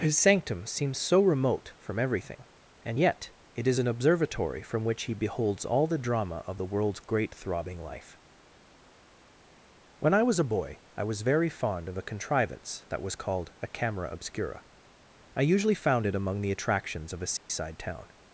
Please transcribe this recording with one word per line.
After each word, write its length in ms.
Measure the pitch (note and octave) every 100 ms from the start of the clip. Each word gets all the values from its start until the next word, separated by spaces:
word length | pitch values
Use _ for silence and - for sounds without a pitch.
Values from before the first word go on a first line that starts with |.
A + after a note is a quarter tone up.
His 160 | D#3 D3+
sanctum 480 | G3 G3 - F#2
seems 320 | - - C#3+ C3
so 240 | - F3+
remote 520 | G3 C#3 C3 G2+ - -
from 220 | - G2+
everything, 440 | C3 G#2 - - - - - -
and 180 | A#2 A#2+
yet 360 | F3 - - - - -
it 100 | B2
is 140 | B2+
an 80 | B2
observatory 760 | A#2 C3+ F3 D#3+ - E2 C2
from 240 | - A2+
which 200 | A2+ A2+
He 100 | -
beholds 500 | G#2 G#2 - A2 G2+
all 220 | - B2 D#3+
the 100 | D#3+
drama 460 | B2 A#2 F#2+ E2
of 140 | - F#2+
the 80 |
world's 340 | F#2+ G2+ G#2+ G2
great 340 | - A2 G#2+
throbbing 480 | - F#2+ E2+ E2+ F2
life. 380 | D2 - - - - - - - - - - - - - - - - - - - - -
When 140 | D3
I 80 | G3
was 160 | B3 F3
a 140 | C#3
boy 280 | G#2+ C#2 - - -
I 80 |
was 160 | G#2 G#2+
very 280 | A2+ D3+ E3
fond 380 | - A#2 F2+ E2+
of 100 | F#2
a 120 | -
contrivance 760 | G#2 - C#3 A2+ - - - -
that 120 | -
was 140 | F#2+
called 380 | - - F#2+ E2 -
a 60 | -
camera 420 | - A#2 G2+ E2+
obscura. 540 | E2+ - - E2 - - - - - - - -
I 200 | - D3
usually 280 | G3 G#3+ G#3
found 240 | D3+ B2
it 100 | G#2
among 260 | G2 G2 G2+
the 100 | G2+
attractions 640 | G2 - G2 - E2+ D#2+
of 80 | F2
a 60 | F2+
seaside 520 | - - - D#2+ D#2
town. 280 | - D#2 - - -